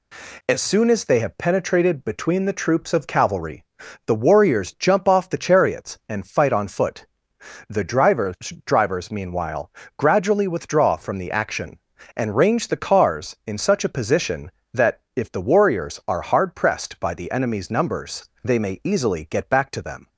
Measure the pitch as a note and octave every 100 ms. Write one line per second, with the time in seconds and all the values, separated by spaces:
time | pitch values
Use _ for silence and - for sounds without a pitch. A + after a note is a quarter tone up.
0 | _ - - - - B2 - G3 A#3 A3+
1 | - A#2+ G#2+ - F3 F#3+ F3+ F3+ F3 D3
2 | A#2 G#2 - F#3 F#3+ F#3+ - D#3+ - E3
3 | - D3+ A2+ F#2+ E2 - _ _ - -
4 | - A2 B2+ G#3 G3+ A2 F#2 _ - G3
5 | F#3+ F#3+ - D3 - F#3 C3+ E2 - -
6 | - G#2 - - C#3+ A2 G2+ - G2 -
7 | _ _ _ _ - - - G#2 E2+ B2
8 | E3+ D3+ G2 F2+ - E2+ - B2+ G2+ F#2
9 | - G#2 F#2 F2 E2 D2+ - - - -
10 | D3 G3+ F#3+ G#3 G3 E3+ - D3+ A#2+ D#2+
11 | - G2 F2 G#2+ G#2+ - F2+ - _ _
12 | - - A2 G2+ F#3+ A#3 - D#3 - G3
13 | A#2 D#2 - - - G#2+ - G3+ - -
14 | G#2 D#3 - D#2 C2+ _ _ A#2 A2+ -
15 | _ - G#2+ G#2 F#2 F#3 G3+ G2+ D2 -
16 | - F2 - C3 F3+ - D#3+ E2 - -
17 | F2 F2 F2 B2 B2 G#2+ F2+ A2+ D#3+ F2
18 | - - - _ A2+ A#2+ G2+ F#2 F3 G3
19 | A#2+ E2+ D#2 G#2 - C3 C#3 - D#2 C2
20 | -